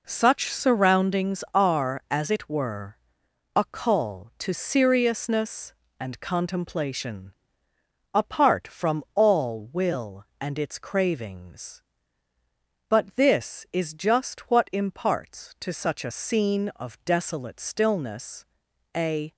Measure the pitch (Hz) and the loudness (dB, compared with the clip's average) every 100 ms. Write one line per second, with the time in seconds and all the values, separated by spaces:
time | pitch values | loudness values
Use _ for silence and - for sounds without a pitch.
0 | - - 233 277 - - 262 226 190 190 | -12 2 4 4 -2 -2 0 4 6 6
1 | 190 190 190 190 - 196 190 156 131 131 | 4 0 -2 -4 0 2 4 2 0 -4
2 | _ 147 151 214 - 147 127 104 101 - | _ -4 0 -4 -2 -2 -2 -4 -10 -14
3 | _ _ _ _ _ - 202 - 240 190 | _ _ _ _ _ -2 -2 -2 2 2
4 | 113 92 113 _ - 175 - 277 262 254 | 2 -6 -16 _ -6 -6 0 2 4 4
5 | 240 226 - 220 220 - - _ _ _ | 2 -2 -2 -2 -2 -10 -18 _ _ _
6 | 131 120 - 175 175 185 175 175 143 127 | -10 -8 -4 -2 -2 -4 -4 -4 -4 -4
7 | 127 101 95 _ _ _ _ _ _ _ | -8 -8 -12 _ _ _ _ _ _ _
8 | _ 202 - - 285 98 - - 170 156 | _ -2 -2 2 4 4 -2 -2 0 0
9 | - - 214 180 127 113 107 165 185 139 | -2 4 4 4 0 -6 -8 -4 -2 -2
10 | 107 98 - _ 143 143 147 - - 190 | -6 -14 -20 _ -6 -4 -6 -8 -4 0
11 | 185 151 107 92 90 - - - _ _ | 0 -2 -6 -10 -16 -16 -18 -20 _ _
12 | _ _ _ _ _ _ _ _ _ 220 | _ _ _ _ _ _ _ _ _ 2
13 | 196 - 277 156 - - - 180 160 156 | 2 2 4 4 0 -16 -6 -4 -4 -4
14 | 202 240 - - - 240 - 202 196 - | 2 2 0 -14 2 2 2 -2 -4 -2
15 | 220 120 - - - - - 165 180 - | 0 0 -4 -20 -20 -10 -8 -4 -4 -2
16 | 127 - - 226 202 202 202 - 123 - | -8 -8 -2 0 0 0 -2 -6 -12 -10
17 | - 175 - 156 120 - - - 220 196 | 0 0 0 -8 -8 -12 -12 0 0 0
18 | 127 107 - - _ _ _ _ _ 165 | -4 -8 -12 -18 _ _ _ _ _ -4
19 | 165 156 151 | -2 -2 -6